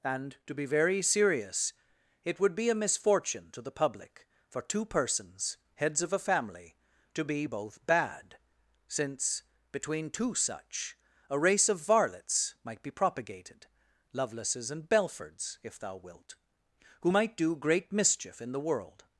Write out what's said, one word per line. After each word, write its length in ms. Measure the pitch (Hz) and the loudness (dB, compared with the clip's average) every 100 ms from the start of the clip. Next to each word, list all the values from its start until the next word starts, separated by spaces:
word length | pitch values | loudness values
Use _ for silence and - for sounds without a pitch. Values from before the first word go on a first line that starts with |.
And, 340 | 135 131 135 - - | -4 -4 -8 -14 -12
to 80 | |
be 100 | 143 | -8
very 360 | 139 151 165 190 | 0 2 4 2
serious, 720 | 180 208 208 143 98 - - _ _ _ _ _ | 2 4 4 2 -2 -4 -4 _ _ _ _ _
it 160 | 170 175 | -8 0
would 160 | 196 | 0
be 140 | 165 233 | 2 0
a 60 | |
misfortune 760 | 220 208 - 208 196 - 104 82 | 2 0 2 4 4 2 -8 -10
to 100 | - | -12
the 100 | 123 | -12
public 560 | - 151 101 - - _ _ _ | 0 0 0 -18 -20 _ _ _
for 120 | - | -10
two 240 | - 208 | -4 -4
persons, 720 | 220 165 123 - 92 92 - - _ | 0 0 2 -2 -4 -8 -8 -8 _
heads 260 | - 151 151 | -4 -2 0
of 120 | 170 | -2
a 60 | 190 | -2
family, 560 | - 175 113 90 85 _ _ _ _ | 2 0 0 -12 -18 _ _ _ _
to 100 | - | -4
be 220 | 151 147 | -2 -2
both 420 | 147 110 107 - | -2 -4 -8 -10
bad; 520 | - 170 143 - - - _ _ _ _ _ | 2 2 2 -8 -18 -20 _ _ _ _ _
since, 560 | - 143 135 - - _ _ _ | -2 -2 -2 -4 -4 _ _ _
between 380 | 139 147 156 156 | -10 -6 -6 -6
two 240 | - 247 | -4 -2
such, 600 | 180 - 87 _ - - - _ _ _ | -2 -4 -4 _ -10 -10 -14 _ _ _
a 100 | 143 | 2
race 300 | 175 202 - | 4 4 4
of 120 | 185 | 2
varlets 720 | 156 220 139 90 - - - - | 4 4 4 -2 -2 -2 -2 -6
might 180 | 117 110 | -14 -10
be 100 | 139 | -12
propagated 760 | - 180 - 110 95 90 - - _ _ _ _ | 0 0 0 -10 -14 -16 -20 -20 _ _ _ _
(Lovelaces 580 | 123 127 113 107 127 117 | -4 -4 -4 -6 -4 -6
and 180 | 151 156 | -10 4
Belfords, 720 | 220 180 - 78 82 - - | 4 4 -6 -14 -10 -12 -10
if 180 | 113 - | -14 -10
thou 160 | 101 95 | -10 -10
wilt) 400 | 90 85 - - _ _ _ _ - _ | -14 -18 -20 -20 _ _ _ _ -20 _
who 100 | 175 | 2
might 300 | 196 220 - | 2 2 0
do 180 | 165 160 | 0 0
great 340 | 147 175 - | 2 2 2
mischief 520 | 202 196 - - - | 2 2 2 -6 -10
in 100 | 117 | -6
the 80 | 135 | -4
world. 460 | 151 131 92 - _ | 0 -2 -2 -18 _